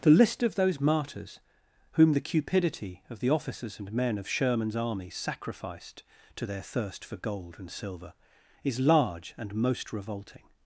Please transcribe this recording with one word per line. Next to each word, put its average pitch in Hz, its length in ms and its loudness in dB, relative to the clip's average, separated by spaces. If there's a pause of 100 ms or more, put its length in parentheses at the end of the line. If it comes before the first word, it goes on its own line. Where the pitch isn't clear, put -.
The - 80 6
list 208 320 8
of 233 140 0
those 185 240 0
martyrs 139 600 -2 (520)
whom 160 220 6
the 143 80 2
cupidity 160 880 -2
of 113 100 -10
the 120 100 2
officers 131 480 -2
and 101 160 -8
men 120 240 0
of 98 100 -8
Sherman's 113 480 0
army 110 360 -4
sacrificed - 880 -10 (360)
to 110 100 -6
their 98 140 -6
thirst - 440 -6
for 101 120 -10
gold 92 420 -8
and 90 100 -10
silver, 85 440 -10 (500)
is 123 160 -2
large 131 580 4
and 107 160 -8
most 117 400 0
revolting. 104 500 -8 (220)